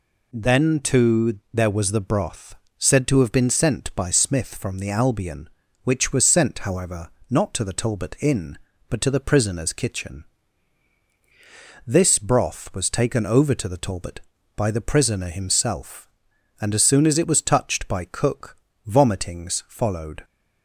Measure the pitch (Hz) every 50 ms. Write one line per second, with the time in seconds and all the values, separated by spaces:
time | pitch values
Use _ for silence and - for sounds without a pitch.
0 | _ _ _ _ _ _ - 113 104 123 123 135 156 160 160 147 - - - 127
1 | 120 117 113 113 113 117 113 101 _ _ - 117 113 107 98 107 104 92 101 110
2 | 95 _ 110 101 90 76 - - - - - - _ _ _ _ - - 135 135
3 | 127 - 135 135 127 110 - 135 123 127 - - - 160 117 73 - - - -
4 | 92 92 95 - - - 139 131 117 - - - - 101 95 95 98 101 101 107
5 | 123 131 117 104 95 87 73 73 80 - _ _ _ _ _ _ _ 127 131 -
6 | - - - 131 - - - 180 156 110 - - - 101 92 92 90 87 90 85
7 | 85 - _ _ - _ 120 151 208 - - - 113 95 90 - - 113 107 92
8 | 90 - - - - 147 143 101 80 71 71 - - _ _ _ _ _ - 110
9 | - 135 131 131 - - 147 143 113 104 90 85 80 - - - - 120 - -
10 | - - 65 71 80 _ _ _ _ _ _ _ _ _ _ _ _ _ _ _
11 | _ _ _ _ _ _ _ _ - - - - - - - - - 120 117 170
12 | 196 - - - 107 101 123 123 95 73 - - - - - 95 90 - - -
13 | 120 117 - 120 107 90 110 131 151 143 120 - - 95 90 90 - - 92 87
14 | - - - - - _ _ _ _ _ _ - 104 110 104 113 - - - 151
15 | 139 113 107 92 90 87 80 95 95 90 - - - 123 98 71 - - - -
16 | - _ _ _ _ _ _ _ _ _ _ _ 107 107 104 104 - - 135 139
17 | 156 160 143 156 170 - 156 - - - 151 139 - - - - - - 107 92
18 | 90 _ - - - 139 - _ - - - _ _ _ _ _ _ 107 101 135
19 | 143 117 98 - - - 85 87 85 90 - - - _ - - 127 107 92 82
20 | 80 78 76 - - _ _ _ _ _ _ _